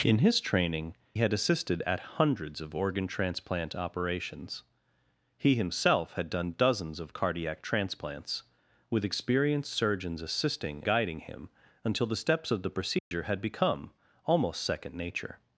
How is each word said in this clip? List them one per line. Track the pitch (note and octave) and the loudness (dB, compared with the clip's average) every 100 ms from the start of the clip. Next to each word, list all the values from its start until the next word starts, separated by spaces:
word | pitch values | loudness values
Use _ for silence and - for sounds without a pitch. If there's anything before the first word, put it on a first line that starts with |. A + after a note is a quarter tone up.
In | - A2 | 6 6
his | F#3 A#3+ | 6 4
training | - F#2+ F2 D#2+ D#2+ - _ G#2+ | 2 4 4 0 -4 -10 _ 0
had | A2 | 2
assisted | G#2+ - E3+ - E2+ - | 2 2 0 2 0 0
at | F2+ - - | -2 -4 2
hundreds | D#3 C3 D2+ D2+ | 2 4 -4 -8
of | D#2 D#2 | -6 -2
organ | F#2+ F#2 F#2+ | 0 0 -4
transplant | - F#2 F2 - F2+ E2 | -2 -2 -2 -4 -4 -2
operations; | F2+ F2 F2+ F2 F2+ - D2+ D#2+ - _ _ _ _ _ _ _ _ | -4 -4 -2 -2 -2 -6 -10 -12 -12 _ _ _ _ _ _ _ _
he | C#3+ A#2+ | 4 4
himself | F2+ - F3+ A#2 E2 | 2 2 4 4 0
had | - E2 | -4 -2
done | F2+ F2 D#2+ | -2 -2 2
dozens | B2+ A2 D#2+ D#2 | 2 2 -4 -6
of | D#2+ | -10
cardiac | - F#2 E2+ D#2+ D#2 | -2 0 0 -4 -4
transplants, | - A2 F#2+ - D2+ C#2+ - - - _ _ _ _ | -2 0 0 -4 -6 -6 -8 -10 -10 _ _ _ _
with | A2+ G2+ | 0 0
experienced | - - B2+ D3 D3 C#3+ | -2 2 2 4 0 -2
surgeons | - A2 G2+ F#2 E2 | 0 2 2 -2 -6
assisting | E2 - D3 - D#2+ D2 | -4 -2 -2 -2 -6 -2
guiding | - A2+ G2+ - | 0 2 0 -4
him | - - D#2+ _ - _ | -10 -12 -14 _ -20 _
until | A2+ G#2 A#2 | -2 0 0
the | A2 | 0
steps | - D#3+ - | 0 0 0
of | G#2+ | -2
the | F#2 | 0
procedure | F#2 F2+ - _ E2+ | -4 -2 -4 _ -6
had | E2 G2 | -2 -2
become | G#2+ - F3+ D2+ - _ _ _ - | -4 0 0 0 -8 _ _ _ 0
almost | E3+ F#2+ - | 2 2 -2
second | - D#2+ D#2+ | -4 -4 -6
nature. | E2+ F2 - - - _ | -6 -6 -6 -10 -12 _